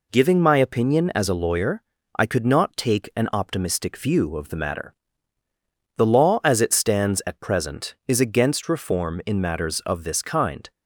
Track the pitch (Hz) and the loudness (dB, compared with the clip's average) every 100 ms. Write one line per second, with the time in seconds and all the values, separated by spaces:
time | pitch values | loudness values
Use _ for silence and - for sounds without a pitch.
0 | _ 120 135 180 165 143 131 - 123 156 | _ 2 4 4 4 4 2 0 2 2
1 | 175 - 98 87 85 85 107 208 _ _ | 0 -2 -2 0 0 0 -2 -4 _ _
2 | _ - 113 127 117 139 190 - 120 104 | _ -4 0 0 2 2 2 -4 -2 -2
3 | - - 113 104 95 - 87 - 90 - | -2 -4 -2 -2 -2 -4 -2 -4 -6 -6
4 | 127 170 82 78 73 82 73 76 - _ | -2 0 0 -4 -8 -6 -6 -6 -10 _
5 | _ _ _ _ _ _ _ _ _ - | _ _ _ _ _ _ _ _ _ 0
6 | 113 120 160 220 156 113 117 - - 101 | 4 6 4 4 2 2 2 2 2 2
7 | 101 98 - - - 95 76 73 - - | 0 -2 -4 -10 -2 -2 -2 -10 -14 -12
8 | - 123 123 117 127 147 - 165 - 90 | -4 0 2 2 2 0 -4 -6 -2 -2
9 | 85 85 - 101 90 80 80 - - 90 | -2 -6 -4 -2 -2 -2 -4 -4 -4 -6
10 | 82 76 - 160 110 71 - _ | -4 -6 -4 -2 -2 -6 -16 _